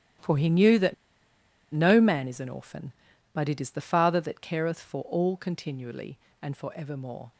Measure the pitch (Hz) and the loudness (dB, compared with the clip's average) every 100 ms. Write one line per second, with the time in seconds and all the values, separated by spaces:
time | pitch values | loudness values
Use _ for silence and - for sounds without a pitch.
0 | _ _ - 147 165 170 214 226 185 - | _ _ -2 0 2 6 6 6 2 -2
1 | _ _ _ _ _ _ _ 151 170 220 | _ _ _ _ _ _ _ 2 6 6
2 | 220 151 131 123 127 127 - 147 139 _ | 6 2 -6 -8 -10 -10 -14 -14 -14 _
3 | _ _ _ - 147 143 131 - - 175 | _ _ _ -4 -4 -4 -6 -10 -2 2
4 | 170 175 156 - - 160 165 170 - 139 | 4 2 -4 -12 -8 -4 -4 -6 -10 -10
5 | - 170 180 185 185 170 160 135 123 131 | -4 -2 -2 -2 -6 -6 -8 -10 -10 -12
6 | - - _ _ 147 135 - - 143 139 | -12 -16 _ _ -10 -8 -10 -10 -10 -10
7 | 127 107 117 | -10 -12 -14